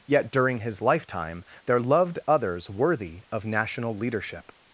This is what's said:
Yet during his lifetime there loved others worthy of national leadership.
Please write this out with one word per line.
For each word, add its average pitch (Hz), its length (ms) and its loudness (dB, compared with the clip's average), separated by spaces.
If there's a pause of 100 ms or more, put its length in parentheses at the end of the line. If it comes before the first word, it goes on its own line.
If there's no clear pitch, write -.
Yet 139 260 2
during 127 280 2
his 107 220 -6
lifetime 87 600 0 (220)
there 123 140 4
loved 165 480 2
others 104 420 0
worthy 107 640 -2
of 107 140 -6
national 110 500 -2
leadership. 101 580 -6 (220)